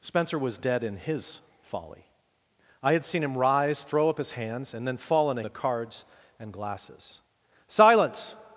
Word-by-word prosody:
Spencer 170 -2 -2
was 125 -6 -4
dead 125 -2 -1
in 105 -3 -6
his 155 +4 -7 0.2
Folly. - - -12 0.8
I - - +4
had 165 - +1
seen 170 -3 -2
him 135 -3 -3
rise, 140 +2 +2
throw 150 +2 +2
up 160 - -2
his 145 - -5
hands 120 +3 -8
and 115 +2 -8
then 130 -1 -3
fall 155 +1 +2
in 130 - -5
a 115 - -5
the 110 - -8
cards 115 -3 -5 0.3
and 110 -2 -14
glasses. 100 0 -11 0.5
Silence! 220 0 +6
135 Hz, 175 wpm, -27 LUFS, 115-160 Hz, 0.8 s, Silence